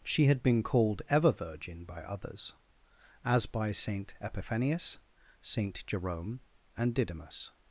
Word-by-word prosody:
She 155 - +5
had 140 -2 +6
been 120 -3 +4
called 110 -4 +3
Ever 155 +3 +7
Virgin 85 +2 -9
by 85 -1 -11
others, 100 +3 -4 0.7
as 120 -3 +5
by 110 0 -2
Saint 100 -1 0
Epiphanius, 115 - -1 0.4
Saint 100 -4 -1
Jerome, 95 +4 -4 0.4
and 120 0 0
Didymus. 90 - -3
110 Hz, 125 wpm, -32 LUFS, 95-125 Hz, 0.7 s, Ever